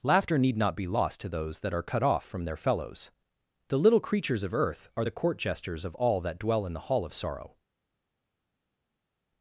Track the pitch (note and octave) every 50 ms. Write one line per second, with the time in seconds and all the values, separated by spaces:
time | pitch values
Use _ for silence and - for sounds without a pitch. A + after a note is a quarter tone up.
0 | - B2+ D#3+ F#3+ G3 - E3+ C#3 B2+ C3 A#2 G#2+ G#2+ G2 E2+ - F#2+ F2 G2 A#2+
1 | F#2+ - - - - F#2+ F2 D#2+ D#2 D#2+ F2+ - - G2 F2 F2 E2 - - A#2
2 | B2+ C#3 G#2+ D2+ - - - F#2 E2+ E2 D#2+ - - C3+ A#2 F2 C#2+ A1 - -
3 | - - _ _ _ _ _ _ _ _ _ _ _ _ C#3 C3+ E3 A3 A#3 G#3+
4 | - - G#3 G#3 D#3 - B2+ G#2 G2+ F2+ G2 C3+ D3 F2 D#2 - - - _ A2+
5 | A2+ A2+ - - - E3+ D#3+ - - G#2 F2 - - F#2+ E2+ D#2 E2+ F2+ D#2+ -
6 | B2 B2 G#2+ F#2 E2+ F2 E2 F2 G#2+ A2 A2+ A2 G2+ F2+ E2 D#2 - - C3 A#2+
7 | F2 D2+ - - - E2 C#2+ - - - - _ _ _ _ _ _ _ _ _
8 | _ _ _ _ _ _ _ _ _ _ _ _ _ _ _ _ _ _ _ _
9 | _ _ _ _ _ _ _ _